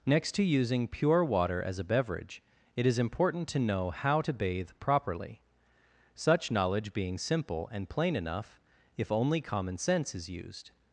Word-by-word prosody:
Next 155 Hz, +4 st, +4 dB
to 205 Hz, -, +3 dB
using 130 Hz, -8 st, +2 dB
pure 160 Hz, +7 st, +4 dB
water 90 Hz, -, +1 dB
as 95 Hz, 0 st, -5 dB
a 95 Hz, -, -4 dB
beverage 110 Hz, -7 st, -1 dB, 0.3 s
it 120 Hz, -, 0 dB
is 130 Hz, -2 st, +4 dB
important 165 Hz, +8 st, +1 dB
to 145 Hz, -, 0 dB
know 95 Hz, -7 st, 0 dB
how 145 Hz, -, +2 dB
to 160 Hz, 0 st, 0 dB
bathe 95 Hz, -, -3 dB
properly, 140 Hz, -11 st, -1 dB, 0.7 s
such 160 Hz, -2 st, +3 dB
knowledge 100 Hz, 0 st, 0 dB
being 95 Hz, -3 st, -3 dB
simple 130 Hz, -, -2 dB
and 100 Hz, -3 st, -6 dB
plain 160 Hz, -, 0 dB
enough 80 Hz, -, -5 dB, 0.4 s
if -, -, -4 dB
only 135 Hz, +10 st, +2 dB
common 95 Hz, -8 st, -4 dB
sense 175 Hz, -, 0 dB
is 90 Hz, -1 st, -8 dB
used. 85 Hz, -2 st, -12 dB
120 Hz, 165 wpm, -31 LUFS, 95-150 Hz, 0.7 s, Next